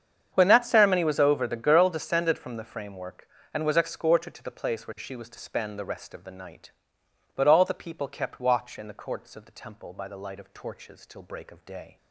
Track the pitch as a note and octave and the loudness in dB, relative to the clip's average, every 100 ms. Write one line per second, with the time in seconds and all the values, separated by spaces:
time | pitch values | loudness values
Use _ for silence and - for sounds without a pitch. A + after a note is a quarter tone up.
0 | _ _ _ - F#3 A#3 A#3+ A3+ G3+ F3+ | _ _ _ 2 6 6 6 6 6 4
1 | D#3+ D3 C#3+ C3+ A#2+ A#2 D3 D#3 F#3 D#3+ | 2 4 4 4 -2 -2 4 6 6 0
2 | - E3+ E3+ D#3 B2+ A2+ G#2+ A2 G#2 F#2+ | -2 -2 0 -2 -4 -10 -8 -10 -10 -10
3 | F#2 - _ _ _ D3+ D#3 D3+ E3 - | -10 -12 _ _ _ -4 0 0 -2 -2
4 | D#3+ E3 - - - - C3 A2+ - G#2+ | 2 2 0 -12 -14 -6 -4 -4 -8 -14
5 | - B2+ A2+ - - A#2+ G#2+ G#2 F#2+ F#2+ | -12 -10 -12 -16 -6 -4 -4 -6 -6 -8
6 | - F2+ F#2 F#2+ F2+ - - _ _ _ | -10 -16 -14 -14 -16 -16 -20 _ _ _
7 | _ _ _ - C#3 E3 F#3 - - - | _ _ _ 0 6 6 4 0 -8 -8
8 | C#3 - C3+ - B2 A#2+ - - G#2+ G2+ | -8 -6 -8 -2 0 0 -2 -14 -12 -12
9 | - A2 - - A2 - A#2 G2+ F2+ F#2+ | -8 -10 -10 -20 -18 -16 -14 -12 -14 -10
10 | G2 G2 G2 G2 - - A#2 G#2 - E2+ | -10 -10 -10 -12 -16 -12 -12 -10 -18 -20
11 | - F#2+ F2+ F2 E2 E2+ - F#2+ E2+ _ | -18 -18 -12 -12 -12 -18 -12 -12 -12 _
12 | _ | _